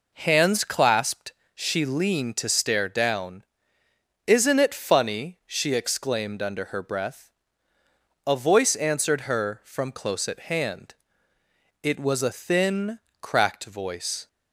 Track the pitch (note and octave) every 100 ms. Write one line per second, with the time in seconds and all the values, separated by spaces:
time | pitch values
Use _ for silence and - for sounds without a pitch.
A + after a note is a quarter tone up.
0 | _ - - D#3 F3 G#3 - - B2+ A2
1 | A#2+ - - _ _ - - E3+ C#3+ C#3
2 | G3 E3+ A#2+ A2 A#2 - - G#2+ G2 A#2
3 | A#2 G#2 F#2 F#2 _ _ _ _ _ _
4 | _ _ - A#3 B3 C#4 C#4 - - D3+
5 | A2+ G#2 D#3 F3+ _ - D3+ B2 - -
6 | C3+ A#2 G#2+ G#2 G2+ G2 F#2+ G2+ F#2 G2
7 | G2+ - _ _ _ _ _ _ _ _
8 | _ _ - C#3 C3+ G#3 C4 - D#3 D3+
9 | - C#3+ C3 A#2+ G#2 G#2 - - C3 -
10 | A2 F#2+ - - - E3 B2+ F2+ - _
11 | _ _ _ _ _ _ _ _ D3 C#3+
12 | C#3 C3+ B2+ - - F3 F#3+ G3 G3+ A3+
13 | _ _ - B2+ G2+ - - G2+ F#2+ F2
14 | - - - _ _